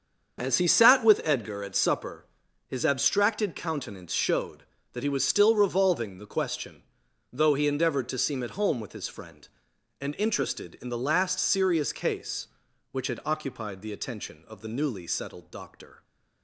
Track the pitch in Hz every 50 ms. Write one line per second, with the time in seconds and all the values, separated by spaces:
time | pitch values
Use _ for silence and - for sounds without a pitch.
0 | _ _ _ _ _ _ _ - - 208 - - 180 175 - - 226 233 269 269
1 | 233 220 202 208 - 160 147 120 104 104 104 101 101 98 95 - - 175 147 -
2 | - - 85 82 - _ _ _ _ _ _ _ _ _ 139 123 127 147 139 127
3 | - - - 196 202 220 214 - 220 180 - - - 165 160 147 - 120 101 92
4 | 90 82 - - - - 170 139 101 87 78 80 - _ _ _ _ _ _ 123
5 | 120 143 139 139 - - - 202 202 220 226 214 202 175 139 190 196 190 170 120
6 | 113 101 92 92 107 - - 156 147 120 - - - 92 80 73 _ _ _ _
7 | _ _ _ _ _ _ - 131 156 156 147 143 147 147 143 147 165 165 143 139
8 | 117 - 131 120 - - 143 131 123 113 - 190 208 190 143 120 107 - - 107
9 | - - - - 92 82 78 73 - - _ _ _ _ _ _ _ _ _ _
10 | 139 143 147 - 208 226 - - 131 - - - 95 85 - - - 123 120 117
11 | 123 143 156 175 185 170 - - - - - 196 190 185 175 160 143 - - -
12 | 170 165 117 92 - - - - - _ _ _ _ _ _ _ _ _ - 131
13 | 127 - 120 - - 151 156 151 - 135 - - 113 104 98 95 98 107 104 98
14 | - - 120 104 - - 82 76 78 - 113 104 - 110 110 131 156 143 110 95
15 | 87 - - - 110 95 - 90 85 - - 101 95 - - _ - 71 65 -
16 | _ _ _ _ _ _ _ _